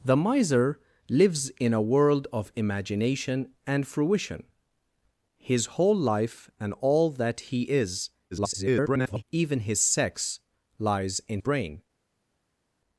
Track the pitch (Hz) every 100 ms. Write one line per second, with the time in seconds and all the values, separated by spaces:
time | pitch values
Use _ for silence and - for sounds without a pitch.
0 | 127 135 190 277 185 127 131 147 _ _
1 | - 131 196 156 131 - 120 113 107 135
2 | 147 143 139 113 104 - 107 101 98 101
3 | 117 135 - 131 127 _ - 139 135 -
4 | 151 202 - 82 - _ _ _ _ _
5 | _ _ _ _ - 123 117 - 185 208
6 | 127 104 117 - - _ 104 - 131 151
7 | 165 131 117 117 - 123 123 139 101 95
8 | - _ _ 90 101 98 98 123 139 131
9 | 127 117 - 165 160 139 104 104 - -
10 | 113 - - - _ _ _ _ 107 101
11 | 98 95 - 104 127 143 85 80 _ _
12 | _ _ _ _ _ _ _ _ _